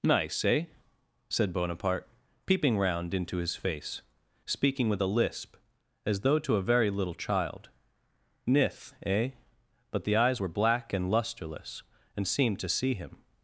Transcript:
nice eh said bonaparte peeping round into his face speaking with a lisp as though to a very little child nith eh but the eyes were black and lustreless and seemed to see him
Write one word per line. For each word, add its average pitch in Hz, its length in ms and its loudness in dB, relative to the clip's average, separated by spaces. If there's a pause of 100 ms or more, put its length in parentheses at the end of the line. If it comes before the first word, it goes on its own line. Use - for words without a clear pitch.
nice 101 420 2
eh 131 200 2 (640)
said 101 240 0
bonaparte 87 540 -2 (380)
peeping 156 320 2
round 87 360 0
into 90 240 -2
his 87 180 -2
face - 460 -6 (440)
speaking 135 440 0
with 98 120 0
a 95 60 2
lisp 104 480 -2 (500)
as 101 160 0
though 147 180 2
to 123 160 0
a 98 60 2
very 117 280 2
little 95 260 -2
child - 540 -4 (800)
nith 131 460 0 (100)
eh 110 280 0 (580)
but 101 140 -4
the 104 120 2
eyes 117 260 2
were 95 100 -2
black 113 440 0
and 92 160 0
lustreless - 760 -4 (340)
and 101 100 -2
seemed 113 320 0
to 110 100 -4
see 131 240 -2
him 90 260 -8 (240)